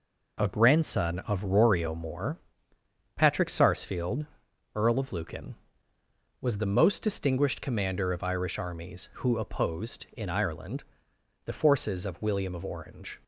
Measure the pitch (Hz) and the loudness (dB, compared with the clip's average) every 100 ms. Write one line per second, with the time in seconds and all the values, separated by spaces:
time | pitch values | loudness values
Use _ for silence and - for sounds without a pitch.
0 | _ _ _ - 104 104 117 156 - 104 | _ _ _ -2 -2 4 6 6 2 2
1 | 85 87 - 98 98 98 113 90 80 80 | 0 -2 -2 -4 2 4 6 4 0 -4
2 | 80 82 104 170 _ _ _ _ _ _ | -6 -4 -4 -6 _ _ _ _ _ _
3 | _ - 151 - 175 - 117 85 - 90 | _ 2 2 4 -2 4 4 4 -2 -4
4 | 85 127 151 _ _ _ _ 107 113 120 | -2 -2 -6 _ _ _ _ 0 2 2
5 | 135 90 80 80 98 120 _ _ _ _ | -2 -6 -6 -8 -10 -14 _ _ _ _
6 | _ _ _ _ 131 107 101 104 175 - | _ _ _ _ -4 0 2 4 4 4
7 | 214 - 139 131 139 - - 113 95 92 | -2 0 0 2 0 0 -2 0 0 0
8 | 92 87 92 92 90 - 90 85 87 90 | -2 -2 -2 -2 -2 -4 -6 -6 -8 -8
9 | - - 123 110 107 - 104 82 117 - | -10 -4 -2 -2 -4 -2 -2 -2 -6 -8
10 | - - 98 90 92 80 80 131 - _ | -14 -8 -4 -2 -2 -4 -8 -8 -10 _
11 | _ _ _ _ - - 151 139 - 92 | _ _ _ _ -10 2 4 4 0 -2
12 | 95 82 107 98 95 87 92 87 82 85 | -4 -4 -2 0 -2 -4 -6 -8 -10 -14
13 | 101 - | -14 -14